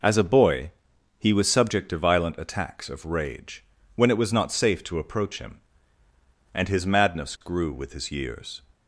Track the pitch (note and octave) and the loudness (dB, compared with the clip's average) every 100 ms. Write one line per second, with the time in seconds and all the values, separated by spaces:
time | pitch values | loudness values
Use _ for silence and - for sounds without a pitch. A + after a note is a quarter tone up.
0 | G#2 G#2+ F2+ C3+ G2+ C2 D2+ _ _ _ | 4 2 4 6 6 4 -6 _ _ _
1 | _ _ A2 G2+ G2 B2+ A#2+ G#2+ - E2+ | _ _ 2 4 2 2 2 0 -4 0
2 | E2+ F2 E2+ D#2 E2 - E2+ - - B1+ | 2 4 2 -6 -8 -8 -8 -10 -14 -12
3 | D#2+ E2 D2 A#1 - - _ _ _ - | -6 -4 -4 -10 -16 -20 _ _ _ 2
4 | A#2+ A2 A2 A2+ D2+ - A#2 F2+ - E2 | 4 4 2 0 0 0 0 0 -4 -8
5 | D2+ A2 G2+ - - - _ _ _ _ | -6 -6 -6 -8 -14 -18 _ _ _ _
6 | _ _ _ _ _ - F#2+ G2 F#2 G2+ | _ _ _ _ _ -6 -2 0 2 2
7 | G2+ E2 C#2+ - - F2 D#2+ C2 C#2 C#2+ | 2 0 -10 -12 -6 -4 -4 -6 -12 -10
8 | - D2 B1+ A1 C2 - _ _ | -10 -6 -8 -10 -16 -18 _ _